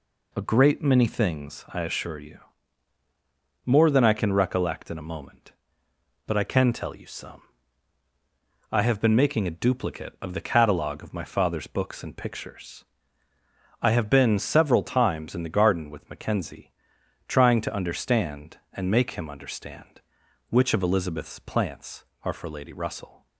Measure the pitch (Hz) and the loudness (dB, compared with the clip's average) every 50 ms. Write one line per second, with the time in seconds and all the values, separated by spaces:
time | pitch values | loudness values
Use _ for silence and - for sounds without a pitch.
0 | _ _ _ _ _ _ _ 107 98 - - 117 135 147 139 - - 143 135 127 | _ _ _ _ _ _ _ -8 -4 2 4 6 6 6 4 2 2 4 4 4
1 | 120 113 - - 113 90 80 73 71 69 - - - - - 90 85 82 - - | 4 2 2 0 0 0 0 -4 -8 -12 -14 -16 -18 -8 -6 -6 -4 -4 -6 -6
2 | - 87 78 76 73 76 - - - _ _ _ _ _ _ _ _ _ _ _ | -6 -8 -8 -10 -12 -16 -18 -20 -20 _ _ _ _ _ _ _ _ _ _ _
3 | _ _ _ _ _ _ _ _ _ _ _ _ _ 127 127 147 165 156 139 135 | _ _ _ _ _ _ _ _ _ _ _ _ _ 2 4 6 6 6 4 4
4 | 123 110 107 - - 101 98 98 95 - - 92 90 85 80 - - - 85 80 | 4 4 2 2 0 2 2 2 2 2 0 0 0 0 -4 -6 -8 -10 -10 -8
5 | 76 80 82 78 69 69 - _ _ - _ _ _ _ _ _ _ _ _ _ | -6 -8 -8 -8 -10 -14 -20 _ _ -20 _ _ _ _ _ _ _ _ _ _
6 | _ _ _ _ _ - 110 104 101 - - 131 131 123 117 - - 76 69 - | _ _ _ _ _ -4 -2 -2 -2 0 0 2 2 2 0 -2 -6 -8 -8 -12
7 | - - - - - - - - _ _ _ _ _ _ _ _ _ _ _ _ | -18 -16 -16 -14 -14 -14 -16 -18 _ _ _ _ _ _ _ _ _ _ _ _
8 | _ _ _ _ _ _ _ _ _ _ _ _ _ _ - 107 104 120 113 101 | _ _ _ _ _ _ _ _ _ _ _ _ _ _ 0 2 2 2 2 2
9 | - 110 110 117 143 139 - 123 98 87 82 - - 123 127 - - 87 - - | 2 4 4 4 4 2 2 -2 -2 -2 -4 0 0 0 0 0 -4 -6 -6 -8
10 | 78 - _ _ - 92 90 82 - - - 120 117 110 98 87 78 76 71 73 | -12 -12 _ _ -10 -6 -6 -6 -6 0 2 4 4 4 2 0 0 -4 -6 -8
11 | - 82 - 85 82 - - 101 92 87 82 78 - - _ 98 95 - - - | -12 -10 -10 -10 -10 -4 -2 0 0 0 0 -4 -8 -6 _ -6 -6 -4 -8 -12
12 | - 80 - - - - - - - - - - - - - - _ _ _ _ | -12 -12 -12 -10 -10 -10 -10 -10 -14 -14 -16 -18 -20 -20 -20 -20 _ _ _ _
13 | _ _ _ _ _ _ _ _ _ _ _ _ _ _ _ _ - 113 110 120 | _ _ _ _ _ _ _ _ _ _ _ _ _ _ _ _ 0 2 2 2
14 | 110 107 135 135 131 113 107 98 - - - 151 160 143 131 104 92 - - 131 | 2 4 4 4 6 4 2 0 -2 2 2 2 4 6 2 2 2 0 0 2
15 | 120 101 80 80 78 78 - 92 82 80 80 101 107 110 92 82 78 73 73 73 | 2 2 0 -2 -8 -8 -8 -6 -6 -2 2 4 4 4 4 2 -4 -10 -12 -14
16 | _ _ 82 _ - - 107 101 85 - 76 76 - _ _ _ _ _ _ _ | _ _ -16 _ -4 -4 -2 -2 -4 -6 -12 -18 -20 _ _ _ _ _ _ _
17 | _ _ _ _ _ - - 135 127 123 120 113 - - - 101 92 87 82 - | _ _ _ _ _ 0 4 4 6 6 4 4 2 -2 -2 -2 -2 -2 -4 -6
18 | - - 123 117 92 78 73 71 73 80 - _ _ _ _ - 95 92 104 120 | -2 0 0 0 2 -2 -6 -10 -14 -16 -20 _ _ _ _ -4 -2 2 2 2
19 | 123 - - - 85 73 73 69 - - - - - 73 73 - - _ _ - | 0 0 -4 -8 -8 -8 -10 -12 -14 -14 -14 -12 -12 -14 -14 -14 -18 _ _ -20
20 | _ _ _ _ _ _ _ _ _ _ 107 123 123 - - 98 92 90 95 95 | _ _ _ _ _ _ _ _ _ _ 2 2 4 4 2 0 2 2 2 0
21 | 90 92 82 80 78 - - - _ - - 120 104 78 71 - - - - - | 0 -2 -6 -6 -8 -10 -16 -18 _ -4 -2 -2 -2 -2 -6 -12 -16 -18 -18 -18
22 | _ _ _ _ - 92 82 - - 82 76 73 71 78 76 85 85 82 - - | _ _ _ _ -6 -6 -6 -4 -8 -8 -8 -8 -10 -12 -8 -6 -6 -6 -6 -10
23 | - - - _ _ _ _ | -16 -18 -20 _ _ _ _